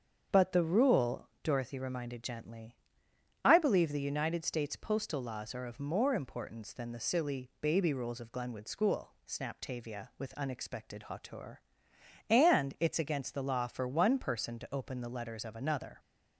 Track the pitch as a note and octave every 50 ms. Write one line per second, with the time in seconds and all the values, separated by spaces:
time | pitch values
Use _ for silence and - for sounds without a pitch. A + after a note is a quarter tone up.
0 | _ _ _ _ _ _ - G3 F#3 - - F3+ E3 D#3+ E3+ G#3+ C4+ C#4 G#3 C#3+
1 | A#2+ A#2+ B2+ - - _ _ _ _ D#3 C#3+ C3+ B2+ - - C3 C3 C3 B2+ B2
2 | A#2+ A#2+ B2 A#2 - - A#2+ A2+ - - A#2 A2+ A2+ A2+ - _ _ _ _ _
3 | _ _ _ _ _ _ _ _ - G3 A#3+ - - C#4 G#3 F3+ E3+ D3 D3 D3
4 | C#3 C#3 C#3+ D3 D3+ E3 E3 E3+ D#3+ - - D#3+ D3 C#3+ - - - - B2 A2
5 | - - - C#3 B2 A#2+ A2 G#2+ G#2+ - - B2+ B2+ A#2+ A#2+ - C#3 C#3+ D#3+ G3
6 | B3+ C#4+ C4 F3+ C3+ - - B2+ G#2+ - - A2+ G#2+ - - - A#2+ A#2+ A#2 A#2
7 | - - - E3+ D3+ D3 C#3 C3 B2+ - _ _ - D3+ D#3+ G3 F3+ E3 C#3 C3
8 | A#2+ A#2 A#2+ A#2 A#2 - - B2 B2 B2 A#2 G#2 A2 - - - G#3+ G#3 D#3 -
9 | - - _ _ _ - - - C3+ A#2+ - _ - - B2+ A#2+ A#2 A#2 G#2+ G2+
10 | G#2+ - _ _ C#3 - - - C#3+ C3+ B2+ - - - - A2 - _ G#2+ G#2
11 | - - F#2+ G#2 - - A#2 G#2 G2+ - B2+ - _ _ _ _ _ _ _ _
12 | - - - - _ _ A3 A#3+ D4 F4 C#4+ D#3+ C#3 C#3 - _ E3+ D#3+ - -
13 | D3+ - D3+ C#3+ B2+ - - C#3+ C3 C#3 C3 B2+ A#2+ A#2+ - - B2+ B2+ C3+ D#3
14 | F3+ A3+ C4+ B3+ - - A#2+ - - - A#2 A#2 A#2 - - C#3 B2 - C3 B2+
15 | A#2+ A#2+ B2 B2 A#2 A#2 A2+ G#2+ - A2+ A2+ A2+ B2+ D#3 D3+ B2+ D3 B2+ A#2 -
16 | _ _ _ _ _ _ _